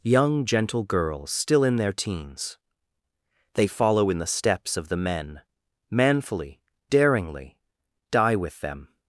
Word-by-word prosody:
»Young, 135 +4 +3
gentle 115 0 0
girls, 80 -7 -3
still 150 -3 +3
in 125 -2 +2
their 100 -3 0
teens. 75 -10 -6 1.0
They 105 - +3
follow 105 -1 +2
in 85 -3 -1
the 85 - -6
steps - - 0
of 80 -4 -6
the 90 - -3
men, 80 -5 -5 0.5
manfully, 130 - 0 0.3
daringly, 105 - +2 0.5
die 110 0 +4
with 90 -6 -6
them.... 70 -1 -9
105 Hz, 130 wpm, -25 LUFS, 80-120 Hz, 1.0 s, die